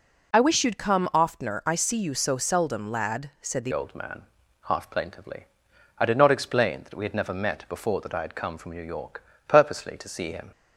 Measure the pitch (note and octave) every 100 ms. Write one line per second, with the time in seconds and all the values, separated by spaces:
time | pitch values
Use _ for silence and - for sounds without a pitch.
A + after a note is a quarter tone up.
0 | _ _ _ A3 C#4 D#4+ B3+ G3+ G#3 F#3+
1 | F3+ D#3+ E3 - A#2+ G#2 - E3 - A#3
2 | F3+ B2+ - C3 - F3+ D#3+ A2 G#2 A#2
3 | G#2+ A#2 C#3+ _ - C#3 B2 D2 C2+ -
4 | - - - _ _ _ - D#2+ - F2+
5 | D#2+ - - - - _ _ _ _ -
6 | A2 A#2 C#3+ C#3 - B2 G#2+ C#2 - -
7 | G2+ G#2+ F#2+ F#2 G2+ D2 - E2+ A#2 F#2+
8 | D#2+ F2 D#2 - F#2+ D#2+ F2 E2+ E2 D#2+
9 | - - _ _ - D3+ D3 - - -
10 | - - D#2+ F2 - - _